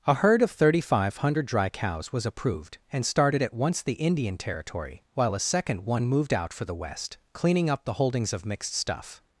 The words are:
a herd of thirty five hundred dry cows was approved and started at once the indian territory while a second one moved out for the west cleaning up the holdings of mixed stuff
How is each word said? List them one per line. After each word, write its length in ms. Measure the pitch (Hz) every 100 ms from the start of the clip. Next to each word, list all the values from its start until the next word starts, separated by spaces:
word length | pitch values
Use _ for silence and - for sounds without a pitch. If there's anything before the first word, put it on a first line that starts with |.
| -
a 80 |
herd 260 | 143 202 226
of 80 | 233
thirty 320 | - 156 165
five 360 | - 113 98 -
hundred 280 | 143 151
dry 240 | 135 110 95
cows 420 | - 101 80 -
was 140 | 127
approved 540 | 110 - 131 80 76 - _
and 140 | 139
started 380 | 120 - 143 139
at 100 | 123
once 300 | 113 147 180
the 100 | -
indian 420 | 117 160 170 110
territory 680 | 92 - 80 - 87 71 67 _
while 220 | - 120
a 40 | 98
second 460 | - 180 - 98
one 220 | 101 120 120
moved 260 | 139 147
out 180 | 110 85
for 140 | -
the 80 | 117
west 460 | 87 78 - - - _
cleaning 360 | - 170 180 165
up 160 | 139
the 80 | -
holdings 400 | 107 131 123 110
of 100 | 98
mixed 300 | 104 101 -
stuff 480 | - - 85 - - _ _